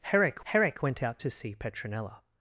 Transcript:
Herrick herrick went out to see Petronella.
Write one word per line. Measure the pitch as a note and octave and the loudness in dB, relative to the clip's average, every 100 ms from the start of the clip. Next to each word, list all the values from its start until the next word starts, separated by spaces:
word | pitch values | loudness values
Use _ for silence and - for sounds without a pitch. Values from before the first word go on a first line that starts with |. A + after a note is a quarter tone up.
Herrick | - G3+ F3+ - | 2 4 4 0
herrick | - G#3+ G3 - | 0 2 2 2
went | C#3 B2+ | -2 0
out | B2 A2+ | -2 -2
to | C3+ | -4
see | - A2+ | -4 -6
Petronella. | G#2 A2+ - G#2+ G#2+ G#2 G#2+ _ _ | -6 -8 -6 -6 -4 -6 -10 _ _